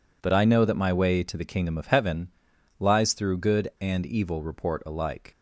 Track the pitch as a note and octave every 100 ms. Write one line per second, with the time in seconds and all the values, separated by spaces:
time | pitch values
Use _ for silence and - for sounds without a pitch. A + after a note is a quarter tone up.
0 | _ _ F#2 F#2+ A2 A#2 A2 - F#2+ F2+
1 | F#2 F#2 F2 E2 E2+ G2 F2 D#2+ - C3+
2 | G2+ E2 F2+ _ _ _ _ _ G2 G#2+
3 | A2 - G2+ F#2 G#2+ G#2+ G2 _ F#2+ F#2
4 | F2 A2+ F2+ D#2+ D#2 D2 F2+ D#2+ D#2+ D#2
5 | D#2+ B1+ - _